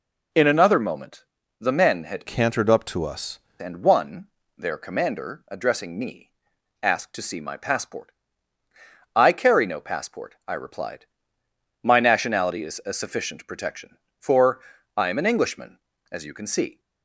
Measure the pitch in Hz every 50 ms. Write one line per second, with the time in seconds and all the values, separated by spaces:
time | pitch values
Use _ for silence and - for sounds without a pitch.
0 | _ _ _ _ _ _ _ 165 147 147 147 156 180 202 208 143 110 95 80 71
1 | 67 - - - _ _ _ _ _ _ _ _ 107 127 131 160 185 160 101 85
2 | 80 80 98 - - - - - 117 117 - 117 107 107 113 110 - - - 90
3 | 80 76 71 - - - - _ _ _ _ _ 90 90 87 87 104 180 185 117
4 | 76 69 85 160 208 _ _ _ _ _ _ - - - 76 - - - 90 120
5 | 175 160 113 - 67 85 123 - _ _ 98 101 120 127 117 - 101 87 85 95
6 | 127 101 - - _ _ _ _ _ _ _ _ _ _ _ _ - 101 87 -
7 | - _ - - - - - 85 76 71 71 67 - - 139 120 - _ - -
8 | - _ _ _ _ _ _ _ _ _ _ _ _ _ _ _ - - _ _
9 | _ _ _ 113 123 160 180 - - 254 233 165 117 92 80 73 - - 85 73
10 | - - _ - 55 - _ _ _ - 90 73 65 - - - 73 52 - -
11 | _ _ _ _ _ _ _ _ _ _ _ _ _ _ _ _ - 113 123 120
12 | 117 120 113 104 - 123 107 98 90 90 87 82 78 80 - - - 98 92 -
13 | - - - - - - 76 69 - - 92 - 98 80 - - - _ _ _
14 | _ _ _ _ - - 135 127 127 127 123 - - - - _ _ _ _ 104
15 | 95 90 107 131 170 214 240 208 123 - - - 60 - _ _ _ _ _ _
16 | _ _ - 85 76 76 69 - 107 101 - - 131 69 - _ _ _ _ _